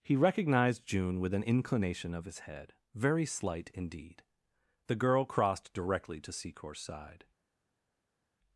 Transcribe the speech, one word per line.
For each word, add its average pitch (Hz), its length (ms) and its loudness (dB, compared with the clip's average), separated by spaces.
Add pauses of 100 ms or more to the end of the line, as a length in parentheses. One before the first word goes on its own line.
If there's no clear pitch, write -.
He 147 120 4
recognized 135 720 4
June 90 320 2
with 92 140 0
an 101 100 0
inclination 107 720 0
of 85 100 -8
his 95 140 -12
head, 73 340 -14 (220)
very 151 300 2
slight 85 500 -4
indeed. 85 480 -10 (640)
The 123 80 0
girl 127 300 4
crossed 98 480 0
directly 87 480 -2
to - 100 -14
Secor's - 480 -12
side. 76 460 -12 (1300)